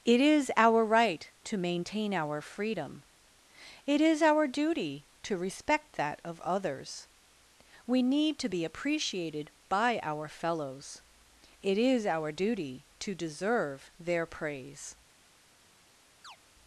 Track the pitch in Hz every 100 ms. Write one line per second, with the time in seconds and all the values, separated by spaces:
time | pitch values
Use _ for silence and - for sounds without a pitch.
0 | - 240 285 302 262 - 226 226 220 226
1 | 226 160 - _ - 208 175 175 175 208
2 | 208 185 151 151 - - 214 202 139 143
3 | - _ _ _ _ - - - - 294
4 | 320 302 311 302 302 285 302 311 165 139
5 | - _ - 185 185 - - 302 - -
6 | 147 - 165 165 - 196 185 135 147 -
7 | - _ _ _ _ _ - - - 254
8 | 247 285 311 294 247 180 160 - 285 302
9 | - 190 165 151 151 _ _ 190 240 220
10 | 156 151 151 - 165 165 139 135 - -
11 | - _ _ _ - - 196 196 247 254
12 | 208 160 156 156 202 226 143 127 - _
13 | - 170 165 147 190 233 151 135 - -
14 | 170 170 165 - 156 143 135 147 - -
15 | _ _ _ _ _ _ _ _ _ _
16 | _ _ 1077 - _ _